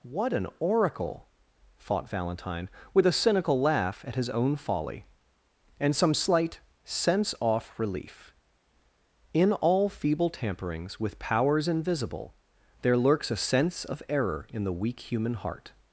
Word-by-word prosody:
"What 200 - -2
an - - -1
oracle!" 200 +1 0 0.5
thought - - -3
Valentine, 90 0 -5 0.2
with 190 - +7
a 185 - +7
cynical 175 - +3
laugh 130 -10 +1
at - - -8
his 125 -2 -1
own 130 +3 +1
folly, 145 - -5 0.7
and 145 +1 +2
some 155 +1 +4
slight 165 0 +2 0.2
sense 195 +4 +1
off 115 -1 -1
relief. 105 -5 -6 1.0
In 185 +6 +5
all 190 +2 +3
feeble 165 -1 0
tamperings 90 - -6
with 110 -2 -4
powers 145 +7 +2
invisible 160 -6 -2 0.5
there 125 0 +4
lurks 140 +5 +4
a 115 - -1
sense 135 - +1
of 135 +3 -8
error 140 -2 -1
in 110 -3 -4
the 95 -2 -2
weak 110 +9 -5
human 115 0 -1
heart. 110 - -8
140 Hz, 140 wpm, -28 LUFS, 110-170 Hz, 1.0 s, with